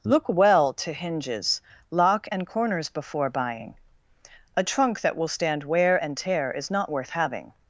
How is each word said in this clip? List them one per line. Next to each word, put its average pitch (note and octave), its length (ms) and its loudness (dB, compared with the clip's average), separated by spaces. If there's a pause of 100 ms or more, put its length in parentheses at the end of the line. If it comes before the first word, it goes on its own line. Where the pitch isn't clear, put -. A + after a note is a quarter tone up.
Look C4 240 4
well F3+ 460 6
to - 200 -6
hinges, C#3+ 680 -4 (300)
lock F3+ 400 2
and F#3+ 160 -4
corners G#3+ 420 -2
before C#3+ 420 -4
buying. B2 440 -6 (800)
A F#3+ 60 0
trunk A#3+ 380 0
that - 160 0
will D#3+ 100 -2
stand D3+ 380 -2
wear F3 320 4
and D3 240 -2
tear D#3+ 340 -2
is - 180 -8
not G3 200 -2
worth C3+ 200 -4
having. B2+ 440 -4 (160)